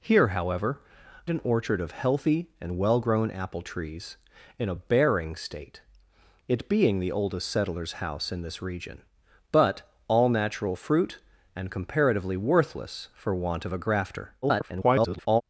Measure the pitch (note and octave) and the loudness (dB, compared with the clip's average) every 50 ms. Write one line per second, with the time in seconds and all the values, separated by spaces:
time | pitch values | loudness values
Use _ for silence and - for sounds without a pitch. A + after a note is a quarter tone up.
0 | _ - A3 G#3 C#3+ G2+ F2+ F#2+ F2 F2+ F2+ F#2 G2+ A#2 C#3+ - _ _ - - | _ 4 6 6 6 4 2 -2 -2 -2 -2 0 -2 -2 -4 -4 _ _ -20 -20
1 | - - - - - - E3 D3+ - B2+ A#2 A#2 - - A2 F2 F2 E2 - - | -20 -20 -20 -12 -6 -4 -4 -2 0 0 0 0 2 0 -2 0 -2 -6 -8 -2
2 | - B2+ C3+ D3 - D3+ D3+ E3 F3 _ _ _ - E2+ F2+ F2+ F#2+ G#2+ A#2 B2 | 0 0 0 2 2 0 0 0 -2 _ _ _ -8 -6 -2 0 2 4 4 2
3 | A2+ A#2 A2 A2 A2 A2 F#2+ F#2+ F#2 - - F2 E2+ - - F2+ D#2+ D2+ D#2 E2 | 2 2 2 2 2 -2 -4 -6 -8 -6 -8 -10 -10 -8 -8 -8 -8 -8 -10 -12
4 | - - - _ _ _ _ - - - _ - A#2+ G2 G#2 G2 - _ A#2+ B2 | -14 -16 -18 _ _ _ _ -20 -20 -20 _ -6 -4 -4 -4 -6 -2 _ 4 4
5 | D3 D3 A2 F2 D#2+ D#2+ D#2+ D#2+ - - - D2+ D2 - - - _ _ - - | 4 4 2 0 -2 -4 -8 -10 -12 -12 -12 -12 -12 -14 -20 -20 _ _ -20 -20
6 | _ _ _ _ _ _ _ _ _ - B2+ A#2 - _ G#3 A3 G3 A#2 G2 F#2+ | _ _ _ _ _ _ _ _ _ -4 -2 -2 0 _ 2 4 4 4 4 2
7 | F2+ F2+ - G#2 G2+ F#2+ F#2+ F2+ - - - A2 G2+ F#2 E2 F2 E2 E2 - - | 0 -2 -2 -2 -2 -2 -4 -6 -8 -2 -2 -2 -2 0 -4 -6 -6 -8 -8 -8
8 | F#2+ D#2+ D2+ D#2 - - F#2+ F2 E2+ E2 - - F#2 F#2 F2+ F2 - - - - | -6 -6 -6 -6 -6 -6 -6 -6 -8 -8 -10 -8 -8 -8 -8 -8 -10 -12 -14 -16
9 | _ _ _ _ _ _ _ _ _ _ - D#3 C#3 G2 - - - _ _ _ | _ _ _ _ _ _ _ _ _ _ 4 4 4 4 2 -4 -12 _ _ _
10 | _ - A2 A#2 B2 B2 A#2+ A2 G#2 G#2+ - - G#2+ G2 F#2 - - - D3+ D#3+ | _ 2 4 4 4 4 4 2 0 -2 -4 -4 -4 -4 -4 -6 -2 0 2 2
11 | G3 - - - _ _ - _ _ _ _ F#2 F#2+ F#2 - F#2+ F2+ - - D#3 | 2 -2 -6 -18 _ _ -20 _ _ _ _ -10 -8 -6 -6 -6 -6 -2 0 2
12 | D3 C3 A2 G2+ F#2 F#2 F#2+ F#2 G2+ B2 E3+ F3 D3 - - - A1 - - - | 4 4 4 2 0 -2 -4 -2 0 4 4 4 4 2 -4 -12 -10 -10 -12 -14
13 | - - _ - - G#2+ F#2+ F2+ F2 F2 E2+ E2 - F2+ F2+ F2 E2+ A2 G#2+ G2+ | -16 -18 _ -6 -4 -2 -2 0 0 -2 -2 -2 -4 -4 -6 -4 0 0 0 0
14 | F#2+ - - - G2 - _ _ - C#3 B2+ G#2 - - F2+ F#2 F#2+ B2 B2+ C3 | 0 -2 -8 -14 -14 -14 _ _ -2 0 0 0 -2 -4 -6 0 2 4 4 4
15 | A2+ F#2+ F2 - - A2+ A2 A#2 - | 4 2 0 -4 0 2 2 2 4